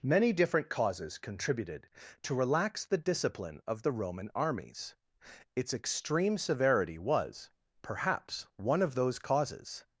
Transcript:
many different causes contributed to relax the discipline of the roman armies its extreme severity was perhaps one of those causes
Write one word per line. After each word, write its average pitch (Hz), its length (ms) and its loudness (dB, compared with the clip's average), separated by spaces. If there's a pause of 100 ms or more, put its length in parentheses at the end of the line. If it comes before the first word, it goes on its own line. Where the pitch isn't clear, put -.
many 202 300 6
different 170 360 2
causes 90 500 -2
contributed 98 680 -4 (360)
to - 100 -4
relax 143 520 0
the 190 120 0
discipline 113 680 -2
of 110 160 -2
the 147 80 2
roman 98 420 -4
armies 110 640 -4 (600)
its 127 200 -2
extreme 180 640 0
severity 123 580 4
was 95 540 -2 (320)
perhaps - 720 -4
one 131 260 0
of 151 140 0
those 127 240 0
causes - 680 -2 (160)